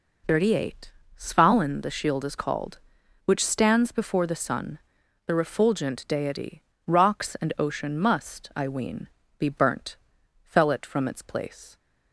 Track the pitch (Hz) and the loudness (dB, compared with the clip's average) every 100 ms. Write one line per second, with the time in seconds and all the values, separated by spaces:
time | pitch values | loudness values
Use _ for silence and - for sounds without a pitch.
0 | _ _ - 156 202 180 - - - _ | _ _ 0 2 2 0 -2 -10 -20 _
1 | _ - - - 170 233 143 143 135 - | _ -14 0 6 6 6 2 -2 -6 -4
2 | 151 135 143 - - 85 - - _ _ | -2 -2 -4 -6 -4 -4 -6 -14 _ _
3 | _ _ - 190 - - 220 226 240 - | _ _ 0 0 0 2 4 4 2 -2
4 | - 185 170 165 - 123 - 151 _ _ | -2 -2 -2 -4 -4 -6 -6 -12 _ _
5 | _ _ - 165 165 - 220 196 139 123 | _ _ -2 -2 -2 2 2 2 -4 -6
6 | - 147 143 139 - - _ _ - 175 | -4 -4 -2 -6 -10 -14 _ _ 2 4
7 | 190 208 - - 160 - 147 - 147 147 | 4 2 -8 -6 -4 -2 -4 -4 -6 0
8 | 214 175 - - - - 135 135 113 - | 0 0 -4 -18 -12 -8 -6 -6 -8 -8
9 | - _ _ _ 147 143 135 - - - | -14 _ _ _ -4 2 2 2 -12 -18
10 | _ _ _ _ _ 180 151 135 - 143 | _ _ _ _ _ 4 4 0 -2 -2
11 | 131 - - - - - - - _ _ | -2 -6 -8 -8 -8 -14 -20 -20 _ _
12 | _ | _